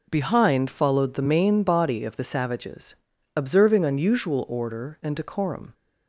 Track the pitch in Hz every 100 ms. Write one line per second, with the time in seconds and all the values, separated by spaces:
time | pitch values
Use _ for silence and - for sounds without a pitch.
0 | _ 156 131 233 208 131 131 - 143 135
1 | 135 135 135 160 196 208 180 170 160 113
2 | 113 - 123 139 127 123 - - - -
3 | _ _ _ - 131 180 214 208 156 139
4 | 180 240 180 135 120 120 117 113 135 156
5 | 151 147 - - 190 - - _ _ _